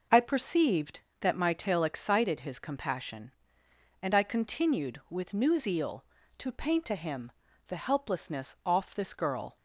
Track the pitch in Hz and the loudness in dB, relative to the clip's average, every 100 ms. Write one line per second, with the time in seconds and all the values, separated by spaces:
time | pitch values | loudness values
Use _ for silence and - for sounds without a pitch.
0 | _ 240 240 262 - 339 311 170 147 - | _ 6 6 -2 2 4 4 2 -2 -12
1 | _ _ 196 - 175 165 - 170 160 - | _ _ 0 2 0 0 0 2 2 -2
2 | - 208 226 151 147 127 - 143 - 131 | 0 2 2 -2 -6 -8 -8 -6 -4 -4
3 | - 110 110 _ _ _ _ _ _ _ | -6 -10 -14 _ _ _ _ _ _ _
4 | 190 202 202 226 226 - 330 226 139 123 | 2 2 2 -2 -2 0 2 2 -2 -8
5 | _ 180 180 202 277 330 220 170 131 110 | _ -6 -4 0 2 2 2 0 -2 -6
6 | _ _ _ - 262 - 285 330 - 190 | _ _ _ -10 -10 -4 0 0 0 -4
7 | 160 135 120 _ _ _ _ 170 - 277 | -4 -6 -8 _ _ _ _ -8 0 0
8 | 277 180 - 143 131 - 185 180 - - | 0 -4 -4 -8 -8 -8 0 0 0 -6
9 | 190 - 156 123 123 _ | -6 -4 -4 -2 -6 _